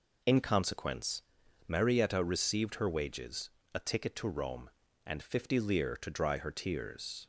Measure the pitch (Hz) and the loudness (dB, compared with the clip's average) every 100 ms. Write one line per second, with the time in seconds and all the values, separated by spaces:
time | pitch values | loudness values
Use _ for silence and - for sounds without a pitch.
0 | _ _ - 131 - 104 92 - 76 62 | _ _ 4 4 6 4 4 -2 -4 -4
1 | - - _ _ - _ - 82 117 123 | -6 -8 _ _ -20 _ -2 2 4 4
2 | 107 95 87 90 - 107 110 - 104 78 | 4 2 2 2 0 0 -2 0 0 0
3 | 71 - 60 - - _ _ - - - | -2 -6 -8 -10 -10 _ _ -6 -2 -2
4 | - - 110 73 67 64 60 _ _ _ | -4 -4 -4 -2 -4 -6 -12 _ _ _
5 | - 78 - 123 - 127 104 92 67 58 | -8 -8 -2 -4 0 0 2 2 2 -4
6 | - 73 78 71 76 - 95 76 53 62 | -8 0 0 0 -4 -4 -4 -2 -4 -10
7 | - - | -12 -10